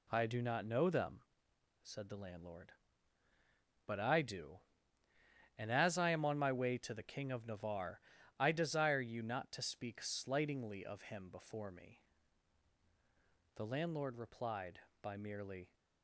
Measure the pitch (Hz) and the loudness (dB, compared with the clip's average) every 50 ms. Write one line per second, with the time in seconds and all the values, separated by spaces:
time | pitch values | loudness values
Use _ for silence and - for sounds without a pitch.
0 | _ - - 117 117 110 120 123 120 120 117 110 98 110 113 123 165 185 165 131 | _ 2 2 2 4 4 2 0 2 2 0 0 0 2 4 4 4 6 4 2
1 | 95 80 - - - _ _ _ _ _ _ _ _ _ _ _ _ - - 110 | 0 0 -4 -12 -18 _ _ _ _ _ _ _ _ _ _ _ _ -12 -8 -8
2 | 104 98 104 101 101 92 87 85 85 87 85 87 90 - - _ _ _ _ _ | -8 -6 -8 -8 -6 -8 -8 -8 -10 -10 -12 -12 -14 -16 -20 _ _ _ _ _
3 | _ _ _ _ _ _ _ _ _ _ _ _ _ _ _ _ _ - 104 98 | _ _ _ _ _ _ _ _ _ _ _ _ _ _ _ _ _ -4 -2 0
4 | 104 123 151 165 151 110 101 90 78 69 85 - _ _ _ _ _ _ _ _ | 2 4 4 4 2 0 -6 -8 -8 -10 -14 -18 _ _ _ _ _ _ _ _
5 | _ _ _ _ _ _ - - - _ _ - 110 107 120 135 165 180 156 175 | _ _ _ _ _ _ -20 -20 -20 _ _ -6 -2 2 6 6 6 6 6 4
6 | 175 170 165 156 151 147 147 147 143 135 131 123 127 123 127 120 - - 117 110 | 4 4 4 4 4 2 2 4 4 4 4 4 4 2 2 0 -2 -6 -8 -8
7 | - - - 139 139 135 131 120 113 113 110 98 110 107 104 98 90 85 101 - | -8 -8 -6 -6 -4 -2 -4 -4 -4 -6 -6 -4 -2 -2 0 0 -2 -4 -6 -10
8 | _ - - - - - _ - 135 151 165 156 165 135 - 156 156 151 143 135 | _ -20 -20 -20 -20 -20 _ 4 4 4 6 4 2 2 4 4 6 6 4 4
9 | 123 117 113 117 120 110 120 135 - _ - - 120 - - _ 127 120 113 - | 2 -2 -4 -4 -2 -2 -2 -2 -4 _ -8 -6 -6 -6 -6 _ -8 -8 -8 -6
10 | - - - - - 127 131 147 156 147 143 135 120 107 101 98 - - 104 101 | -6 -6 -4 -4 -2 2 2 2 2 2 0 -2 -2 -4 -6 -6 -6 -6 -8 -8
11 | - - 117 101 92 90 92 87 - - - 110 104 98 90 85 - 98 107 - | -8 -8 -8 -8 -8 -10 -12 -14 -12 -8 -8 -6 -6 -6 -10 -12 -16 -18 -20 -20
12 | _ _ _ _ _ _ _ _ _ _ _ _ _ _ _ _ _ _ _ _ | _ _ _ _ _ _ _ _ _ _ _ _ _ _ _ _ _ _ _ _
13 | _ _ _ _ _ _ _ _ _ _ _ - 107 110 127 143 170 170 160 147 | _ _ _ _ _ _ _ _ _ _ _ -6 -4 -2 0 0 0 0 0 -2
14 | 143 135 120 120 117 - - - 123 117 110 98 92 90 85 - - _ _ _ | -2 -2 -4 -6 -10 -10 -6 -4 -2 -2 -2 -2 -4 -6 -8 -14 -20 _ _ _
15 | - 104 101 101 104 104 104 101 101 98 95 92 87 - _ _ _ _ _ _ | -8 -6 -6 -4 -6 -6 -6 -6 -6 -6 -8 -10 -10 -12 _ _ _ _ _ _